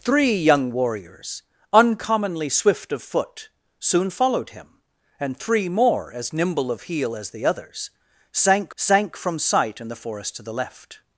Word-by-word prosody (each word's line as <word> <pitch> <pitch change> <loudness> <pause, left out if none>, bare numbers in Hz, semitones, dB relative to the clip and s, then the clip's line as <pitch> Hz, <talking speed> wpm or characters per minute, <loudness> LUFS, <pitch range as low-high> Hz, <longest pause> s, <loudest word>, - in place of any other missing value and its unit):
Three 265 -2 +4
young 145 -8 +4
warriors, 110 -8 -5 0.3
uncommonly 210 -7 +3
swift 170 +10 +2
of - - -4
foot, 440 -3 -5 0.3
soon 180 +2 +2
followed 255 +7 0
him, - - -20 0.4
and 135 -2 -5
three 220 -5 0
more 235 +7 +2
as 120 +2 -6
nimble 160 -6 -1
of 120 - -6
heel 145 -9 -3
as 105 -3 -8
the - - -9
others, - - -3 0.4
sank 195 -1 +3
sank 200 -1 +2
from 170 -4 -4
sight 110 -6 +1
in 115 - -11
the 120 - -8
forest 110 -3 -7
to - - -9
the 110 +1 -10
left. 130 +3 -8
170 Hz, 160 wpm, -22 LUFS, -, 0.4 s, Three